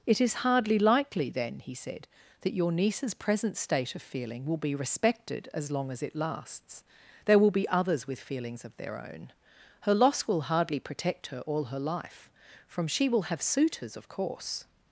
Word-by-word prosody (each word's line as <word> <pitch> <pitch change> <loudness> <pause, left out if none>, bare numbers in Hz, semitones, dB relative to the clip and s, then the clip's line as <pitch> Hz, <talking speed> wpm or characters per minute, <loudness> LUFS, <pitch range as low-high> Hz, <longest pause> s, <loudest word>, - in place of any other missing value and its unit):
"It 225 -3 +5
is 245 -3 +2
hardly 250 -4 +4
likely," 215 - +4
then 120 -2 -4
he 130 - -11
said, 125 - -10 0.3
"that 185 - -2
your 175 -2 +2
niece's 205 +7 +1
present 210 +1 0
state 125 -2 -1
of - - -10
feeling 120 -1 -8
will 165 +2 0
be 150 -2 -2
respected 225 - 0
as 150 -2 -4
long 135 -2 -3
as 125 - -8
it 145 - -5
lasts; 160 +1 -6 0.4
there 210 0 +9
will 210 0 +8
be 195 +1 +1
others 180 -7 +1
with 135 -2 -6
feelings 120 -3 -7
of - - -15
their - - -7
own. - - -13 0.5
Her 205 - +4
loss 255 +6 +5
will 170 -8 +1
hardly 160 -1 +1
protect 175 +6 -4
her 130 -2 -9
all 150 0 0
her 135 +2 -7
life 160 +5 -6 0.4
from 175 -3 -3
she 270 - +2
will 230 -6 +2
have 170 0 -4
suitors, 310 +4 +2
of - - -14
course! - - -5
170 Hz, 190 wpm, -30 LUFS, 140-210 Hz, 0.5 s, there